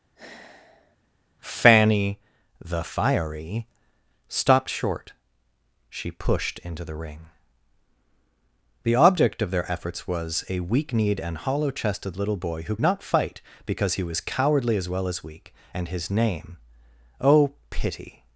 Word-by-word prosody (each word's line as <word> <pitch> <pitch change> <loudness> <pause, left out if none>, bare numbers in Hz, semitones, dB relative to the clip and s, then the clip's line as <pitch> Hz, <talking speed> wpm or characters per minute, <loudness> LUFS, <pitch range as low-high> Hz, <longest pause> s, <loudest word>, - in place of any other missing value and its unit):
Fanny, 110 -3 +6 0.4
the 85 -1 -4
fiery, 80 +9 -2 0.6
stopped 130 0 +4
short. - - -4 0.7
She - - -7
pushed - - -2
into 85 -1 -9
the 80 -2 -9
ring. 75 -1 -10 1.6
The 115 0 +3
object 175 - +5
of 105 - -1
their 90 -1 -2
efforts 90 +1 -6
was 85 -2 -2
a 95 -1 -3
weak 120 - -1
kneed 105 -3 +1
and 85 -1 -6
hollow 140 - -1
chested 100 -7 -4
little 100 +1 -1
boy 85 -3 -5
who 105 +5 -4
not - - +2
fight - - -1 0.2
because - - -1
he 95 - -3
was 85 -2 -3
cowardly 130 -5 +1
as 90 -2 -4
well 95 +1 -3
as 90 0 -4
weak, 80 +1 -16 0.2
and 90 -1 -4
his 90 0 -5
name 100 -5 -1 0.6
(oh, 140 +1 +6 0.2
pity!) - - -7
95 Hz, 130 wpm, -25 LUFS, 85-115 Hz, 1.6 s, Fanny